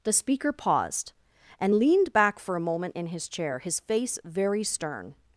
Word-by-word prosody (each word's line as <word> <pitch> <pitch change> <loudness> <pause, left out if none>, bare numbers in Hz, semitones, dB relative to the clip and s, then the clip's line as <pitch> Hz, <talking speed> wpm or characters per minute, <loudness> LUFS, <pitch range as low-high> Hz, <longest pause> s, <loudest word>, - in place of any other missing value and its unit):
The 215 - -1
speaker 270 +6 +3
paused - - -1 0.5
and 195 +2 +3
leaned 315 - +5
back 205 -1 +5
for 185 -2 -5
a - - -3
moment 170 +1 -3
in 170 0 -6
his 170 -2 -7
chair, 150 -7 -5
his 165 +5 -2
face 225 +3 -1
very 195 +5 -1
stern. 150 - -4
195 Hz, 180 wpm, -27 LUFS, 170-220 Hz, 0.5 s, leaned